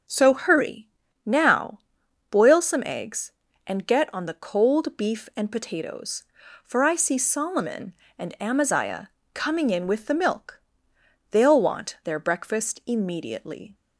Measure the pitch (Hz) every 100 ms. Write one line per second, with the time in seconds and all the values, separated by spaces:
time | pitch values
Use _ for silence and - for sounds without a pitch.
0 | _ - 269 262 - 320 - - - _
1 | _ _ - 277 302 147 - 214 _ _
2 | _ _ _ 202 233 330 339 294 156 120
3 | 104 - - _ _ _ - 196 190 247
4 | 311 185 170 - - 202 233 294 311 -
5 | 208 220 - - 208 220 - 170 - -
6 | - - _ _ - - _ 247 285 339
7 | - 262 - 294 320 370 175 - 196 _
8 | _ - 180 - 208 262 285 151 101 92
9 | 202 _ _ - 294 330 277 175 180 214
10 | - 302 359 - - - _ _ _ _
11 | _ _ _ 208 269 302 175 - - -
12 | - 156 170 175 - 220 220 - - 233
13 | 185 175 117 110 160 151 - _ _